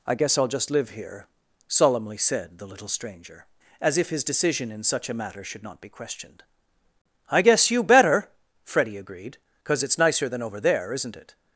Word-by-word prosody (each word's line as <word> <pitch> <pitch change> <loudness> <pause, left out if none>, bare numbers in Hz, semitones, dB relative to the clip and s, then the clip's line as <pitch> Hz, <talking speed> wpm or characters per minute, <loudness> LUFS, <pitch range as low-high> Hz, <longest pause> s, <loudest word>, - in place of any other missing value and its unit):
"I 120 - -1
guess 150 +1 +2
I'll 135 -2 +1
just 135 0 -4
live 145 -6 -1
here," - - -15 0.4
solemnly 110 -3 +2
said 85 -4 -2
the 100 - -15
little 100 +1 -16
stranger, 100 -5 -9 0.4
as 155 +1 +1
if 175 - 0
his 155 -4 -3
decision 145 -4 -1
in 110 0 -14
such 110 - -1
a - - -5
matter 105 -3 -10
should - - -12
not - - -16
be - - -18
questioned. - - -14 0.9
"I 180 - +4
guess 225 +3 +6
you 240 0 +1
better!" 245 -3 +6 0.3
Freddie 105 -2 -2
agreed, 100 -1 -16 0.2
"'cause 150 -2 -1
it's 140 - 0
nicer 165 -5 +2
than 125 -1 -8
over 105 -2 -10
there, - - -1
isn't - - -6
it?" - - -23
125 Hz, 190 wpm, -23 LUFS, 105-155 Hz, 0.9 s, guess